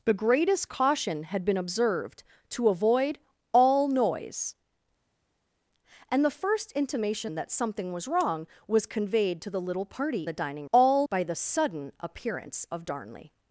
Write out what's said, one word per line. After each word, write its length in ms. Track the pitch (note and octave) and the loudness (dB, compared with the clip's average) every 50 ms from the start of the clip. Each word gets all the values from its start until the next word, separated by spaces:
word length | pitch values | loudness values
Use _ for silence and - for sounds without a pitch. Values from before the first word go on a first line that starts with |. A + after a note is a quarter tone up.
| _ | _
The 80 | A3+ A3 | 2 0
greatest 540 | F#3 G#3+ A3+ B3 C#4+ E4+ F4 G4 - - | 2 4 2 4 4 4 2 2 0 -2
caution 560 | _ - - B3+ C4+ D4+ - - G3+ D#3+ D3+ D#3+ | _ -2 0 2 2 2 0 -2 -4 -4 -6 -6
had 220 | D#3+ F#3 G3 F3 | -4 -6 -2 0
been 120 | G3+ G3 | 0 -2
observed 640 | F#3 F3+ F3+ F3+ A3 A#3+ A3+ F#3 D#3+ G#2 - - - _ _ - _ _ _ | -2 -2 -4 -2 0 0 0 0 -2 -4 -8 -12 -18 _ _ -20 _ _ _
to 180 | - - A#3+ A3 | -6 2 4 4
avoid 500 | F#3+ E3 G#3 A3 A#3+ B3+ C4+ C#4+ D4+ - _ _ _ _ _ _ - | 4 4 4 4 4 4 2 -2 -4 -8 _ _ _ _ _ _ 6
all 340 | B3 B3+ C4 C4+ C#4 C#4+ | 6 6 8 6 4 2
noise, 680 | C#4+ C4+ C4 A#3+ F#3 C3+ - - - - - - - - _ _ _ _ _ _ _ _ _ _ _ _ _ _ _ _ _ _ _ _ _ _ _ _ _ _ _ - - - _ | 2 2 2 2 2 0 -2 -8 -10 -10 -8 -10 -10 -10 _ _ _ _ _ _ _ _ _ _ _ _ _ _ _ _ _ _ _ _ _ _ _ _ _ _ _ -20 -20 -6 _
and 140 | B3+ C4+ D4 | 2 2 2
the 60 | D4 | 2
first 420 | - - - F#4+ A4 G#4 - - | 0 0 0 0 0 0 -2 -4
intimation 640 | - C#4+ C#4+ - - A#3+ G#3+ G#3 A3 - - A3 D#3+ | -2 -2 -2 0 0 -2 0 -2 -2 -4 -6 -6 -6
that 140 | D#3+ - - | -6 -6 -6
something 420 | - - B3 A3 G3+ - F#3 F3+ | -4 -4 -4 -2 -2 -4 -6 -4
was 160 | F3+ F3 F3 B3+ | -6 -6 -6 -2
wrong 380 | D#4+ F4+ F4 G#3+ E3 D#3 E3 _ - - _ | 0 0 0 0 -2 -4 -6 _ -16 -20 _
was 200 | - G#3+ A3 - | 2 2 2 2
conveyed 540 | - - A3+ G#3 G3 G#3 A3 G#3 F#3 F3 D#3+ | 0 -4 -4 -2 0 2 2 2 2 -2 -4
to 80 | - G3+ | -6 -6
the 100 | F3 F#3+ | -6 -4
little 260 | F3+ F3+ F3+ F#3 G3 | -4 -2 -4 -4 -4
party 380 | _ - - C#4 D#4 C4 F#3+ D3+ | _ -6 -6 -4 -2 -2 -2 -4
the 80 | E3 | -4
dining 360 | D#3 - D#3+ C#3+ C#3+ D3+ D3 C#3 | -4 -4 -6 -6 -6 -8 -4 4
all 340 | - B3 B3+ C4 C4+ C#4 C#4+ - | 4 6 6 6 4 2 2 0
by 140 | G3 F#3 F3+ | 0 -2 0
the 120 | D#3+ - | -2 -4
sudden 560 | - - - - D#4+ D#4 C4 E3+ D3+ C#3+ C#3 _ _ | -6 -6 -4 0 0 0 0 -2 -6 -8 -10 _ _
appearance 680 | - E3+ _ - - A#3+ F#3 C3+ - - - - - _ | -12 -12 _ -8 -8 -6 -6 -6 -10 -10 -12 -12 -8 _
of 140 | - E3+ E3 | -10 -8 -6
Darnley. 460 | - D3 C#3 G#2 G#2 A2+ - - D#3+ _ _ _ _ | -8 -8 -8 -8 -12 -14 -16 -18 -20 _ _ _ _